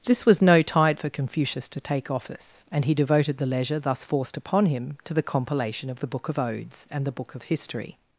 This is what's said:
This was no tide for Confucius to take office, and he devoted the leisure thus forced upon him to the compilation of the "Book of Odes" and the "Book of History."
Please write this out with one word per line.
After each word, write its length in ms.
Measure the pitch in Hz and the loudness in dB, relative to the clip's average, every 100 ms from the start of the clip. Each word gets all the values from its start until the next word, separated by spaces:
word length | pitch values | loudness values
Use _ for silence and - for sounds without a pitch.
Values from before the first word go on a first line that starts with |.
This 200 | - 247 | 2 4
was 160 | - 196 | 6 8
no 200 | 185 170 | 8 6
tide 360 | 156 165 156 147 | 6 4 4 2
for 100 | 147 | -4
Confucius 600 | - 131 - 139 131 - | -4 -4 -2 -2 -4 -8
to 100 | 143 | -10
take 300 | - 143 - | -4 -4 -2
office, 560 | 131 - - - - - | -6 -6 -14 -14 -18 -4
and 140 | 151 | -2
he 100 | 139 | 0
devoted 420 | 151 139 151 147 131 | 2 4 4 4 -2
the 80 | |
leisure 340 | 131 127 127 151 | -2 -2 -2 -2
thus 240 | 139 - | -2 -4
forced 320 | - 143 131 | -2 -2 -2
upon 300 | - - 202 | -8 -2 2
him 320 | 202 127 131 147 | 2 0 -6 -10
to 100 | - | -4
the 80 | 160 | -4
compilation 680 | - 139 127 143 113 107 131 | 0 -2 0 -2 -2 -4 -8
of 100 | 123 | -8
the 80 | 123 | -6
"Book 220 | 131 - | -6 -4
of 80 | 147 | -2
Odes" 500 | 120 110 113 - - | -2 -4 -8 -14 -8
and 160 | 143 139 | -4 -4
the 60 | |
"Book 240 | 123 123 123 | -6 -10 -12
of 80 | |
History." 560 | - 156 - 123 - - _ | -4 -4 -4 -8 -10 -14 _